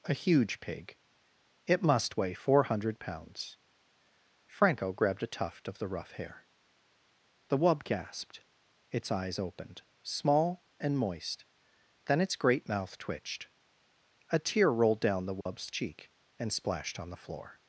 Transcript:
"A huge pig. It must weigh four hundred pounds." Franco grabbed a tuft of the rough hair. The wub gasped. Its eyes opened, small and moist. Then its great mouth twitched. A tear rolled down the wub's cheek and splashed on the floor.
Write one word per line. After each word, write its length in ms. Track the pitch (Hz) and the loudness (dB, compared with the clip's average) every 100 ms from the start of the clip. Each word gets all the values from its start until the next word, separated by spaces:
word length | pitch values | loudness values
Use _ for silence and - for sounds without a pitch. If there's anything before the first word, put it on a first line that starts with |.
"A 80 | - | -2
huge 460 | 135 - 160 107 - | 0 4 4 4 -2
pig. 380 | - 82 85 - _ _ _ _ _ _ - | -8 -10 -12 -20 _ _ _ _ _ _ 0
It 160 | 185 | 4
must 340 | 175 123 - - | 4 4 2 -2
weigh 160 | 92 | -2
four 320 | 90 - 139 | -2 4 4
hundred 340 | 131 110 110 110 | 4 0 -2 -4
pounds." 580 | - 80 78 - - - _ _ _ _ _ _ _ _ _ | -8 -10 -12 -14 -14 -16 _ _ _ _ _ _ _ _ _
Franco 460 | - 196 135 95 | 2 2 2 -4
grabbed 300 | 95 104 95 | 2 2 2
a 100 | 117 | -6
tuft 360 | - 85 - - | -4 -6 -6 -14
of 100 | - | -8
the 100 | 101 | -6
rough 240 | 90 82 | -6 -8
hair. 360 | - 82 76 _ _ _ _ _ _ _ _ _ _ _ | -12 -12 -12 _ _ _ _ _ _ _ _ _ _ _
The 100 | 139 | 4
wub 260 | 175 147 | 4 2
gasped. 580 | - 104 82 - - - _ _ _ _ _ | -2 -4 -4 -12 -14 -18 _ _ _ _ _
Its 220 | 123 - | -6 -2
eyes 260 | 98 92 92 | -4 -2 -4
opened, 440 | 92 - - - _ _ | -6 -8 -16 -16 _ _
small 600 | - - 151 147 170 180 _ _ | -10 -2 2 4 2 -4 _ _
and 180 | 143 143 | -2 0
moist. 460 | 107 85 - - - _ _ _ _ _ - | 0 -4 -10 -12 -16 _ _ _ _ _ 0
Then 140 | 143 | 2
its 140 | 185 | 2
great 340 | - 131 135 - | 2 2 2 0
mouth 300 | 101 92 - | -4 -4 -10
twitched. 500 | - 78 - - - _ _ _ _ _ _ _ _ | -8 -8 -8 -12 -14 _ _ _ _ _ _ _ _
A 80 | 165 | -2
tear 320 | - 214 185 | 0 4 4
rolled 300 | 117 113 110 | 6 4 4
down 260 | 107 95 92 | 2 0 -2
the 80 | |
wub's 360 | 95 92 - - | -4 -6 -8 -10
cheek 420 | - 123 - - _ _ _ | -6 -6 -8 -20 _ _ _
and 140 | 113 | -4
splashed 460 | - - 82 - - | -2 -2 -4 -6 -8
on 120 | 85 | -10
the 120 | 87 | -10
floor. 360 | - 76 - - | -10 -10 -10 -18